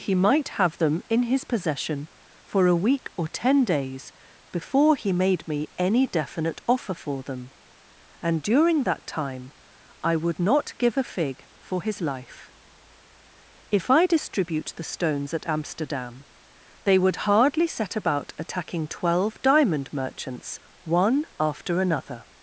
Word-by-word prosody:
He 195 Hz, -, 0 dB
might 260 Hz, +11 st, +3 dB
have 180 Hz, -5 st, +2 dB
them 160 Hz, 0 st, +1 dB
in 230 Hz, +2 st, +3 dB
his 265 Hz, +4 st, 0 dB
possession 155 Hz, -, -3 dB, 0.3 s
for 190 Hz, -2 st, +2 dB
a 175 Hz, -1 st, +4 dB
week 255 Hz, +7 st, +1 dB
or 170 Hz, -3 st, -2 dB
ten 265 Hz, -, +3 dB
days 140 Hz, -, -2 dB, 0.4 s
before 275 Hz, -, +3 dB
he 205 Hz, -8 st, -2 dB
made 185 Hz, 0 st, +1 dB
me 150 Hz, -1 st, -3 dB
any 220 Hz, +9 st, +3 dB
definite 160 Hz, -, -3 dB
offer 240 Hz, -6 st, +1 dB
for 140 Hz, -4 st, -6 dB
them, 130 Hz, -1 st, -9 dB, 0.7 s
and 165 Hz, -1 st, 0 dB
during 300 Hz, -, +4 dB
that -, -, -2 dB
time 135 Hz, -3 st, -6 dB, 0.5 s
I 165 Hz, -, +2 dB
would 170 Hz, +2 st, -2 dB
not 240 Hz, +12 st, +2 dB
give 240 Hz, -1 st, +2 dB
a 270 Hz, -, +3 dB
fig 150 Hz, -, -5 dB
for 185 Hz, -1 st, -5 dB
his 215 Hz, -2 st, -4 dB
life. 135 Hz, -6 st, -6 dB, 1.2 s
If 200 Hz, +2 st, +1 dB
I 315 Hz, +7 st, +7 dB
distribute 190 Hz, -, -1 dB
the 165 Hz, -, -7 dB
stones 145 Hz, -3 st, -2 dB
at 165 Hz, -, -3 dB
Amsterdam 145 Hz, -5 st, -5 dB, 0.6 s
they 190 Hz, -1 st, +6 dB
would 185 Hz, +2 st, +1 dB
hardly 280 Hz, +11 st, +5 dB
set 220 Hz, -, -4 dB
about 145 Hz, -8 st, -1 dB
attacking 165 Hz, -1 st, -5 dB
twelve 180 Hz, +7 st, -1 dB
diamond 265 Hz, -, +4 dB
merchants 130 Hz, -2 st, -6 dB, 0.2 s
one 205 Hz, -, +2 dB
after 155 Hz, +4 st, 0 dB
another. 140 Hz, -9 st, -2 dB
175 Hz, 145 wpm, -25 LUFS, 155-225 Hz, 1.2 s, I